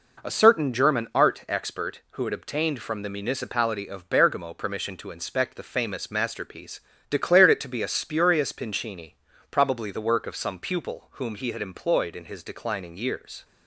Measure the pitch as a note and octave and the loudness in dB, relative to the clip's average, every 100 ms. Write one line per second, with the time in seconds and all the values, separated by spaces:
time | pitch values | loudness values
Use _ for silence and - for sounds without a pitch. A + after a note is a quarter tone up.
0 | _ - - - A3 A3 C#3+ A#2+ C#3+ C3 | _ -12 -8 6 8 8 0 4 2 2
1 | A2+ C3 C#3+ - - G2 - - F2 - | 0 4 4 2 -4 -4 -4 -6 -8 -8
2 | _ - A#2 G2+ - D3 D#3+ C3 - G#2+ | _ -6 -4 -4 -4 -2 -2 -2 -6 -4
3 | G2+ G2+ G#2 C3+ A#2 A#2+ A#2 G#2 G2 G2 | -4 -4 -4 -4 -2 0 0 0 -6 -10
4 | - C3 D#3+ A2 E2+ E2 G2+ G2 - F#2 | 0 4 4 2 -8 -6 -4 -4 -6 -8
5 | G2+ E2+ - B2+ B2+ - - B2+ A#2 F#2 | -10 -10 -4 -2 -2 -4 -6 -4 -4 -6
6 | - G#2+ A2+ - F2 E2 F2 - _ _ | -4 -2 -2 -4 -10 -10 -14 -16 _ _
7 | _ C#3 - F3+ F3+ C#3 C3 B2 G2+ - | _ -2 6 8 8 6 0 -4 -2 -4
8 | - D3+ F3+ E3 C#3 - A#2 G2+ A2+ F#2 | -4 0 2 2 0 -4 -6 -4 -6 -10
9 | D#2+ _ _ _ _ - C3+ A#2+ G#2+ G2+ | -14 _ _ _ _ 2 2 2 -4 -2
10 | G#2+ A2+ G2 - G#2 F#2 - F3+ A2 D#2+ | 0 0 -2 -6 -6 -6 -4 -4 -4 -8
11 | _ - A#2+ G#2 B2+ A2+ G2 F2+ E3+ D#3+ | _ -6 -6 -4 -6 -4 -8 -4 2 2
12 | F2+ F2 E2+ G2 - - A#2 G2+ F2+ E2+ | 2 -6 -10 -12 -10 -8 -4 -4 -6 -6
13 | B2 G2+ - - - _ | -4 -4 -10 -18 -18 _